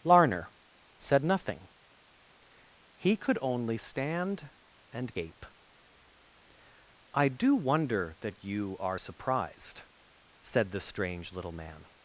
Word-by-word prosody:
Larner 165 - +8 0.5
said 140 0 +4
nothing. 190 +3 0 1.3
He 190 +4 +4
could 230 +5 +1
only 120 -3 -1
stand 160 +6 -3 0.4
and 120 0 -7
gape. 80 0 -7 1.7
"I 140 0 +5
do 255 - +4
wonder 130 - +1
that 105 -2 -7
you 100 -1 -4
are 95 -1 -2
surprised," 130 +5 -3 0.6
said 95 - +1
the 100 - -3
strange 90 -1 -5
little 90 -2 -8
man. 80 -1 -13
120 Hz, 105 wpm, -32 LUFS, 95-155 Hz, 1.7 s, Larner